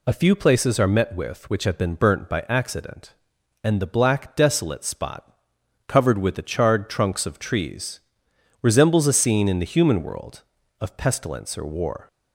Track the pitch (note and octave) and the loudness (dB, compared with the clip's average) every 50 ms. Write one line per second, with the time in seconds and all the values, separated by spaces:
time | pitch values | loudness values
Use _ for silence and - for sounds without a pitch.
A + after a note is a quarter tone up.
0 | _ - A#2 - E3+ F3+ G3+ G3 - E3 B2+ A#2+ - C3 A2 - G#2 F#2+ G2+ A2+ | _ -4 -2 2 2 2 2 4 4 4 4 4 2 0 2 2 2 4 4 2
1 | A2+ - F2 E2+ C#2 A#1+ - - - - G#2 - - G#2+ F2 - F#2 F2 E2 - | 2 0 -4 -8 -8 -8 -8 -14 -6 -6 -6 -2 -2 -4 -2 -2 -4 -4 0 2
2 | A2+ G#2+ G2 - - - E2 D#2+ - - A#2 B2+ B2 - - D#2+ - - - - | 2 2 2 2 -2 -6 -6 -6 -4 -2 -4 -2 -2 -4 -8 -10 -10 -10 -18 -18
3 | - - _ _ _ _ _ _ _ _ _ _ - A2 G#2+ G2 F#2 E2+ - A2+ | -20 -20 _ _ _ _ _ _ _ _ _ _ -2 -2 0 0 -2 -2 0 2
4 | B2 B2+ C3+ C3+ - - _ - D3 D3 - - - D#2+ C#2 - - - - _ | 2 2 2 0 -4 -8 _ 2 2 2 2 -2 -6 -6 -8 -8 -8 -10 -8 _
5 | - C#2 - - _ _ _ _ _ _ _ _ _ _ _ _ _ - - C#3 | -8 -8 -8 -14 _ _ _ _ _ _ _ _ _ _ _ _ _ 2 2 4
6 | B2 B2+ A#2 G2 F#2+ F#2+ - - - - - - A#2+ A2+ A2 G#2+ G2 - - - | 4 4 2 2 0 -2 -2 -4 -10 -6 -2 2 2 4 2 2 -2 -6 -4 -2
7 | G#2+ G2 F#2 - - E2 D2 - - - C3+ G#2+ E2 B1+ G1+ - - - - _ | -2 -2 -2 -4 -8 -8 -10 -12 -8 -4 -4 -4 -4 -6 -10 -12 -14 -14 -14 _
8 | _ _ _ _ _ _ _ _ _ _ _ _ - A#2+ G#2 C3 D#3 E3+ E3 E3+ | _ _ _ _ _ _ _ _ _ _ _ _ 0 4 6 6 6 6 6 4
9 | D3 C#3+ C3 - - B2 A2 G#2 G2+ G2+ F#2 F2+ F2 - - E3 E3+ D#3 A#2 F2 | 2 2 2 2 2 2 2 2 2 2 2 0 -2 0 0 2 4 4 2 0
10 | D2 C#2 - - - - - - _ _ _ _ _ _ _ _ - - _ - | -2 -6 -10 -12 -12 -14 -20 -20 _ _ _ _ _ _ _ _ -10 -10 _ -4
11 | - C3+ - - - D#2+ C#2+ A#1 G#1 - - - D2+ D2+ D2+ E2+ F2 C#2+ G#1+ - | -2 -2 -2 -2 -6 -8 -10 -8 -10 -10 -10 -10 -8 -8 -6 -4 -4 -4 -6 -8
12 | - _ _ _ _ _ | -14 _ _ _ _ _